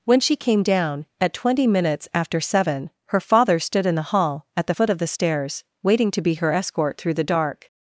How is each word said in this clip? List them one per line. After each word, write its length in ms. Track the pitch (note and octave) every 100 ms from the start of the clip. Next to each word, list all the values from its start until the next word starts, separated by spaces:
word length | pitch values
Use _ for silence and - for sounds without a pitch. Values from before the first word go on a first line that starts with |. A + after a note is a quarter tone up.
When 160 | - B3+
she 160 | -
came 280 | D4 - G#3+
down, 420 | G3 F#3+ D#3+ C#3+ D#3 _
at 140 | F#3
twenty 340 | - A#3+ B3+ B3+
minutes 420 | F#3+ E3+ D3 -
after 280 | F3 E3 E3
seven, 480 | - G3 E3+ C#3 C3+ _ _
her 120 | G3
father 400 | - A3+ A#3+ E3
stood 260 | - G3
in 100 | F#3
the 60 | D#3+
hall, 460 | D3+ G3+ D#3+ C#3 _ -
at 80 |
the 80 | E3+
foot 220 | F3 A3
of 80 | E3+
the 100 | E3+
stairs, 560 | - E3+ D3+ C#3+ - _ _
waiting 280 | F#3+ A#3 A3
to 80 | F#3+
be 140 | E3+
her 180 | D#3+ D#3+
escort 460 | E3+ F#3+ - D3 -
through 160 | E3+
the 100 | D#3+
dark. 460 | D3 E3 D3+ - - _